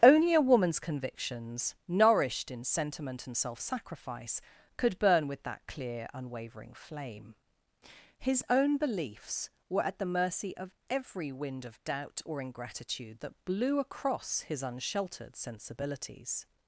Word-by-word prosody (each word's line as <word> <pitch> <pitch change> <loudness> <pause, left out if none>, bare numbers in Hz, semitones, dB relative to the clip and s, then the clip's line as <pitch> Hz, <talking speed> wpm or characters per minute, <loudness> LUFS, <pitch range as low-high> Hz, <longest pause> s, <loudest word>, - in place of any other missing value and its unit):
Only 310 +7 +12
a 320 - +9
woman's 230 - +6
convictions, 125 -5 -3
nourished 195 - +6
in 120 -1 -8
sentiment 145 -3 -2
and 120 -2 -6
self 120 -1 0
sacrifice, 255 - -5 0.4
could 235 -7 +3
burn 175 -7 +7
with 140 0 -6
that - - -7
clear 120 -4 -6
unwavering 120 -2 -9
flame: 115 -8 -11 0.8
his 260 -1 +2
own 275 +3 +6
beliefs 185 - -2 0.2
were - - +2
at - - -3
the 200 - -1
mercy 180 +1 0
of 185 0 -8 0.2
every 195 - -3
wind 130 -2 -6
of 115 -2 -14
doubt 140 +1 -4
or 155 -4 -4
ingratitude 120 -2 -7
that - - -11
blew 250 +10 +2
across 275 0 -1
his 145 -4 -4
unsheltered 175 - -4
sensibilities. 130 +4 -5
145 Hz, 135 wpm, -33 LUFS, 125-205 Hz, 0.8 s, Only